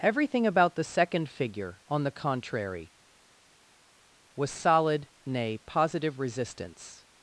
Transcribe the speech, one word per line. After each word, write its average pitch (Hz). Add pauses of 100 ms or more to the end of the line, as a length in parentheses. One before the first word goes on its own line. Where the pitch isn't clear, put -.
Everything 240
about 175
the 160
second 170
figure, 98
on 147
the 139
contrary, 107 (1400)
was 139
solid, 160 (160)
nay, 120
positive 156
resistance. 117 (160)